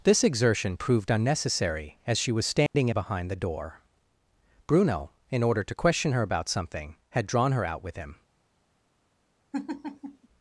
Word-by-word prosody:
This 205 +3 +7
exertion 115 - +3
proved 115 0 +1
unnecessary, 95 - 0
as 115 -2 +2
she 125 - +1
was 110 -1 +1
standing 145 -4 +3
behind 100 -5 -3
the 100 - -4
door. - - -7 0.9
Bruno, - - +3 0.2
in 130 -2 0
order 115 -3 +2
to - - -8
question 170 -2 +2
her 125 -3 +1
about 105 - -2
something, 75 +2 -5
had 120 -5 -1
drawn 125 +5 +2
her 125 -5 0
out 80 -2 -5
with - - -11
him. - - -12
115 Hz, 145 wpm, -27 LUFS, 95-130 Hz, 0.9 s, This